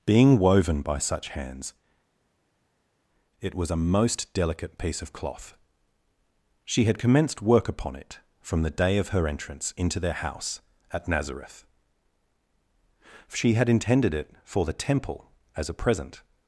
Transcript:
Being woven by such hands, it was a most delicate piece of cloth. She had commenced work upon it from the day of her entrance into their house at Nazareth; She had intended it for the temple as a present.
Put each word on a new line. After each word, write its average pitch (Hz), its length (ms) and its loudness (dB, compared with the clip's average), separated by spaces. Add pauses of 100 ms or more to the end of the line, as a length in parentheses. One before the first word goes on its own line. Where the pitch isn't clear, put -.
Being 123 340 8
woven 90 420 4
by 71 160 -2
such - 320 -6
hands, 65 440 -10 (1700)
it 95 140 -6
was 87 160 -2
a 85 60 0
most 92 560 0
delicate 82 440 -4
piece - 240 -6
of 82 120 -14
cloth. - 440 -12 (1080)
She 120 200 0
had 110 140 0
commenced 139 420 2
work 113 260 4
upon 67 280 -8
it - 240 -18 (220)
from 82 220 -2
the 78 80 0
day 92 280 0
of 95 100 -2
her 90 180 0
entrance 73 500 -8
into 90 220 -2
their 85 140 -4
house - 480 -8 (320)
at - 160 -8
Nazareth; 71 560 -6 (1700)
She 117 220 2
had 117 140 4
intended 117 440 4
it 76 180 -6 (140)
for 92 200 -2
the 80 80 -4
temple - 580 -4 (260)
as 78 120 -6
a 80 60 -8
present. 80 480 -4 (240)